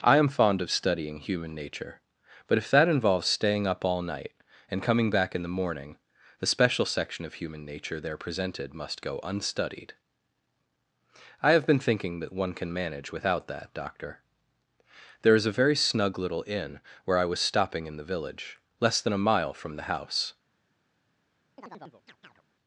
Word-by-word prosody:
I 145 Hz, -, +9 dB
am 150 Hz, -1 st, +6 dB
fond 105 Hz, -9 st, +3 dB
of 85 Hz, -, -6 dB
studying 75 Hz, -1 st, 0 dB
human 80 Hz, -1 st, -5 dB
nature, 75 Hz, -2 st, -10 dB, 0.5 s
but -, -, +4 dB
if -, -, -3 dB
that 145 Hz, +5 st, +8 dB
involves 105 Hz, -, +3 dB
staying 105 Hz, -1 st, +2 dB
up 90 Hz, 0 st, -2 dB
all 90 Hz, -1 st, +1 dB
night 75 Hz, -6 st, -7 dB, 0.4 s
and 95 Hz, -, -3 dB
coming 115 Hz, -1 st, +3 dB
back 95 Hz, -3 st, +1 dB
in 90 Hz, -, -2 dB
the 85 Hz, -, -7 dB
morning, 85 Hz, -6 st, -5 dB, 0.4 s
the -, -, -4 dB
special -, -, +4 dB
section -, -, -3 dB
of -, -, -10 dB
human 80 Hz, -2 st, -10 dB
nature 75 Hz, 0 st, -8 dB
there -, -, -7 dB
presented 85 Hz, -6 st, -6 dB
must 75 Hz, -3 st, -8 dB
go -, -, -5 dB
unstudied." 100 Hz, +2 st, -4 dB, 1.5 s
"I 150 Hz, -, +8 dB
have 165 Hz, -2 st, +5 dB
been 155 Hz, -3 st, +7 dB
thinking 105 Hz, -10 st, -1 dB
that 85 Hz, -, -9 dB
one 95 Hz, -2 st, -3 dB
can 85 Hz, 0 st, -6 dB
manage 80 Hz, -6 st, -5 dB
without -, -, -1 dB
that, -, -, -11 dB
doctor. -, -, -10 dB, 1.0 s
There 110 Hz, -1 st, +8 dB
is 110 Hz, 0 st, +3 dB
a 110 Hz, -3 st, -1 dB
very 145 Hz, +4 st, +5 dB
snug 105 Hz, -9 st, +3 dB
little 90 Hz, -1 st, -3 dB
inn 90 Hz, -9 st, -5 dB, 0.3 s
where 90 Hz, -1 st, +3 dB
I 90 Hz, -, +3 dB
was 90 Hz, 0 st, -2 dB
stopping 80 Hz, -, +1 dB
in 75 Hz, -1 st, -11 dB
the 75 Hz, 0 st, -11 dB
village, -, -, -7 dB, 0.2 s
less -, -, +3 dB
than -, -, 0 dB
a 100 Hz, +1 st, 0 dB
mile 110 Hz, -5 st, +3 dB
from 75 Hz, -, -11 dB
the 75 Hz, -, -9 dB
house. -, -, -2 dB
95 Hz, 170 wpm, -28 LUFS, 80-105 Hz, 1.5 s, I